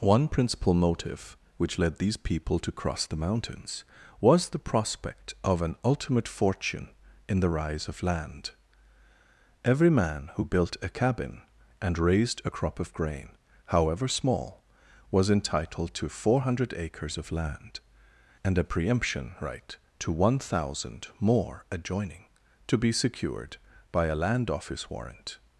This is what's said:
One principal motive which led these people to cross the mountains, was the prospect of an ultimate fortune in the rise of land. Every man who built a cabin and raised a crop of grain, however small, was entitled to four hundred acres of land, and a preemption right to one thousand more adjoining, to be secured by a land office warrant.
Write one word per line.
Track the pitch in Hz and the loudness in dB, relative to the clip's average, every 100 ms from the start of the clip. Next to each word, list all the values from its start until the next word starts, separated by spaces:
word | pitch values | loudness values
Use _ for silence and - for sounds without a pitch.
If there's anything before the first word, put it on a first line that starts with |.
One | 98 110 156 | 6 6 6
principal | - 123 - - | 2 0 2 4
motive | 87 87 85 - - - - _ - | 6 4 2 -6 -10 -14 -20 _ -4
which | 85 - | -2 2
led | 85 78 | 0 2
these | 98 110 | -2 -2
people | - 82 - 85 | -2 -2 0 -2
to | - | -2
cross | - - - | -4 -4 -4
the | - 80 | -6 -4
mountains, | 82 113 - - - - - - - - | -2 -2 -4 -12 -12 -14 -16 -20 -20 4
was | 104 175 - | 6 6 2
the | 151 | -8
prospect | - 113 110 - - - - - | -2 -2 0 -6 -10 -10 -18 -4
of | - 87 | 0 2
an | 82 73 | 0 0
ultimate | 120 139 - 120 - | 0 0 0 0 0
fortune | - 101 95 - - - - - - - | 0 0 2 -6 -6 -12 -18 -20 -20 -2
in | 95 | 2
the | 90 | 2
rise | 80 78 78 - | 0 -2 -6 -8
of | - | -4
land. | 90 85 76 73 - - _ _ _ _ _ _ _ _ _ _ | -2 -2 -4 -12 -16 -16 _ _ _ _ _ _ _ _ _ _
Every | 120 135 170 | 0 4 6
man | 147 82 73 71 - | 6 2 -2 -8 -6
who | 78 | 0
built | 92 85 - | 2 2 -2
a | 90 | -8
cabin | - 123 123 67 - - _ _ _ | 0 0 0 -6 -10 -20 _ _ _
and | 95 82 | -2 2
raised | 85 98 117 - - | 4 4 2 -2 -6
a | |
crop | - 80 - | -4 -4 -4
of | 87 | -8
grain, | - 78 71 - - _ - - | -4 -4 -4 -14 -20 _ -20 0
however | 87 80 85 131 | 2 2 0 -4
small, | - 135 95 62 - _ _ - - - | -2 0 0 -4 -14 _ _ -20 -20 0
was | 98 95 | 2 4
entitled | 104 - 78 82 - 85 | 4 2 -2 -2 -6 -6
to | - 78 | -4 -6
four | - - 131 | -2 2 2
hundred | 127 123 123 | 2 -2 -2
acres | - 82 - 76 82 | -4 -8 -6 -8 -8
of | - | -6
land, | 82 78 - - - _ _ _ _ _ _ | -4 -4 -6 -14 -18 _ _ _ _ _ _
and | 98 90 | 0 2
a | 82 | 2
preemption | 87 85 123 - - 62 90 | 0 2 0 0 -6 -8 -10
right | 73 62 - - _ _ | -10 -10 -16 -20 _ _
to | - | -4
one | 82 101 131 | 2 2 2
thousand | - 90 71 69 62 57 - - | -2 -2 -2 -6 -10 -12 -18 -2
more | 104 120 87 - - | 2 2 0 -10 -10
adjoining, | 92 - 92 98 - - _ _ _ - | -10 -4 -4 -6 -10 -20 _ _ _ -2
to | 113 | 2
be | 117 | 2
secured | 113 127 - 78 55 58 - _ - _ | 2 -2 -2 -6 -6 -10 -16 _ -20 _
by | 90 82 | 0 2
a | 76 | 0
land | 87 123 113 | 0 0 0
office | 76 - 67 - | -4 -4 -10 -8
warrant. | - 58 - - - _ | -10 -10 -14 -16 -16 _